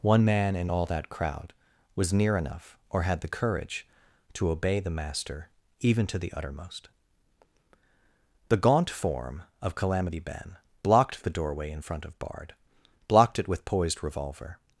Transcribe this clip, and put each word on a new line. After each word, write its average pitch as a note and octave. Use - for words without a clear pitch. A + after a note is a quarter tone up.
One A2
man G2+
in F2
all F2
that D#2+
crowd D#2
was F#2+
near G#2
enough D#2
or F#2
had F2
the E2
courage -
to F2
obey F#2+
the F#2
master D2+
even A#2
to G2
the F2
uttermost. D2
The A#2
gaunt C3+
form C#2
of F2+
Calamity F#2
Ben -
blocked A2+
the -
doorway D2+
in D2+
front D#2+
of D#2+
Bard, -
blocked A2
it F#2+
with F2+
poised F2
revolver. D2